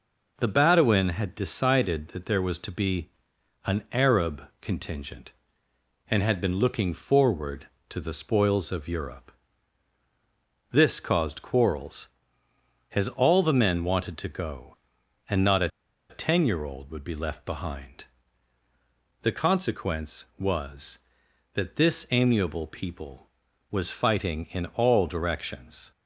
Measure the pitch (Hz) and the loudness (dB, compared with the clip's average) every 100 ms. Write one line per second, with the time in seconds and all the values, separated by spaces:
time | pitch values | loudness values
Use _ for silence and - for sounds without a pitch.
0 | _ _ _ _ 120 113 151 175 131 101 | _ _ _ _ 0 4 6 6 6 6
1 | 92 87 98 - 98 - 131 135 95 80 | 4 0 -4 -4 -4 0 2 4 2 -2
2 | 80 92 90 101 92 87 - 90 98 90 | -4 -10 -2 0 0 -4 -6 -2 -2 -2
3 | 82 _ _ _ _ _ - 101 - 123 | -6 _ _ _ _ _ -2 -2 -2 0
4 | 135 107 82 73 - _ - 82 - 76 | 4 4 2 -4 -16 _ -6 -6 -4 -8
5 | 69 - - _ _ _ _ _ _ _ | -8 -14 -18 _ _ _ _ _ _ _
6 | _ 107 104 95 92 92 120 - 92 82 | _ 0 0 0 0 0 0 0 -2 -4
7 | - 139 135 78 73 69 - _ _ - | 2 4 4 0 -6 -8 -14 _ _ -8
8 | 82 78 - 107 104 101 87 90 78 85 | -6 -8 -2 2 2 2 -2 -8 -4 -6
9 | 67 65 - _ _ _ _ _ _ _ | -6 -12 -20 _ _ _ _ _ _ _
10 | _ _ _ _ _ _ _ 123 151 - | _ _ _ _ _ _ _ 4 4 2
11 | - 90 80 - - 127 113 73 69 - | 0 0 0 -6 -2 2 2 0 -8 -14
12 | - _ _ _ _ _ _ _ _ - | -18 _ _ _ _ _ _ _ _ -2
13 | 98 - 131 185 156 131 104 87 85 95 | -2 2 4 6 4 4 4 2 2 0
14 | 90 82 90 - 80 69 62 _ _ _ | -2 -8 -8 -6 -6 -8 -14 _ _ _
15 | _ _ - 98 98 98 85 _ _ _ | _ _ -2 2 4 4 2 _ _ _
16 | _ - - 175 143 85 73 67 71 78 | _ -6 0 2 2 0 -4 -8 -10 -10
17 | 73 78 78 73 - 76 82 71 67 - | -6 -4 -4 -6 -8 -6 -6 -8 -12 -20
18 | - _ _ _ _ _ _ _ _ _ | -20 _ _ _ _ _ _ _ _ _
19 | _ _ 117 - 165 185 - - 95 80 | _ _ -4 0 0 2 -2 -4 -4 -4
20 | 78 - - _ 95 85 71 71 - - | -6 -12 -16 _ -2 -2 -4 -10 -12 -12
21 | _ _ _ _ _ - 92 - 165 - | _ _ _ _ _ -6 -6 0 0 0
22 | - 123 127 113 87 82 80 - 90 85 | 0 2 2 2 0 -4 -8 -8 -10 -8
23 | 73 67 _ _ _ _ _ 101 85 - | -14 -14 _ _ _ _ _ -4 -4 -2
24 | 113 104 92 78 - 92 90 - 123 117 | 0 0 -2 -4 -6 -6 -4 0 4 4
25 | 82 85 85 78 - 71 62 - - _ | 2 -2 -2 -4 -6 -12 -16 -16 -18 _